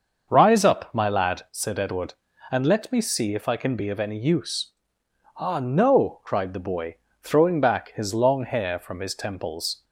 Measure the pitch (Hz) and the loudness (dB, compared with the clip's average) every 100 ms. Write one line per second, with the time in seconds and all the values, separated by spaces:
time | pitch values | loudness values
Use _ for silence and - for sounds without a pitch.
0 | _ _ _ 127 190 226 190 - - 117 | _ _ _ 6 6 6 4 2 -4 -2
1 | 104 101 90 90 - - - 98 98 92 | 0 2 0 -2 -8 -8 -6 -4 -4 -4
2 | 87 _ _ _ - 131 135 214 - 247 | -6 _ _ _ -4 0 2 0 0 -4
3 | 214 - 107 104 - 117 135 113 101 101 | -2 -2 -2 -2 -4 -2 -2 -2 -4 -4
4 | 104 107 127 170 - - - _ _ _ | -4 -2 0 0 -2 -8 -8 _ _ _
5 | _ _ _ - 175 165 127 147 254 269 | _ _ _ -8 -6 -4 0 2 4 4
6 | 98 - - 110 95 95 92 90 82 - | 2 -4 -4 -4 -2 -6 -6 -6 -6 -10
7 | _ _ - 147 175 170 127 101 - - | _ _ 0 4 4 4 2 2 -6 -8
8 | 104 113 127 135 123 123 92 90 - 92 | -4 2 2 2 -4 -4 -2 -6 -8 -10
9 | 95 - 107 92 90 80 - - _ | -8 -6 -8 -8 -8 -6 -8 -8 _